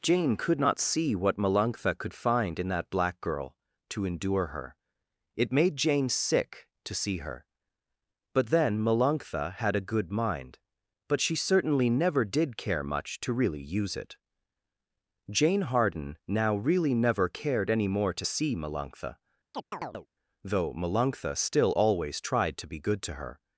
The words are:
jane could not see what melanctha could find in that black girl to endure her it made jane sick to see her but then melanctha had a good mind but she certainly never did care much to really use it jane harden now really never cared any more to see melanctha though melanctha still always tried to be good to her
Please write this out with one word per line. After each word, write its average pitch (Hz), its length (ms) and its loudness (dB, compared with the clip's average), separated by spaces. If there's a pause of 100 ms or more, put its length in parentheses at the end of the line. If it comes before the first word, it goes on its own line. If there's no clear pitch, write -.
jane 165 340 2
could 160 240 0
not 131 200 2
see 156 360 0
what 95 220 0
melanctha 101 580 2
could 95 180 -8
find 117 440 0
in 92 120 -2
that 87 200 -2
black 90 320 0
girl 71 340 -4 (340)
to 104 140 -4
endure 95 440 0
her 69 280 -10 (600)
it 117 160 0
made 151 260 2
jane 143 320 2
sick - 600 -2 (160)
to 98 100 -8
see 98 220 -2
her 71 280 -10 (880)
but 120 160 2
then 123 300 2
melanctha 113 760 0
had 104 200 0
a 98 120 -2
good 101 240 -2
mind 87 460 -4 (500)
but 143 140 0
she - 140 0
certainly 147 540 2
never 139 360 2
did 135 320 0
care 80 260 0
much 73 360 -4
to - 140 -2
really 98 280 0
use 92 340 -2
it - 220 -10 (1120)
jane 165 320 2
harden 110 560 0 (100)
now 107 280 2
really 143 400 2
never 117 340 2
cared 113 400 -2
any 110 180 2
more 98 260 2
to - 120 -6
see 147 320 -2
melanctha 73 640 -6 (1200)
though 92 320 0
melanctha 90 640 -2
still 123 380 2
always 90 440 2
tried 95 380 -2
to - 100 -12
be 78 120 -10
good 104 240 -2
to 80 100 -8
her 65 260 -10 (180)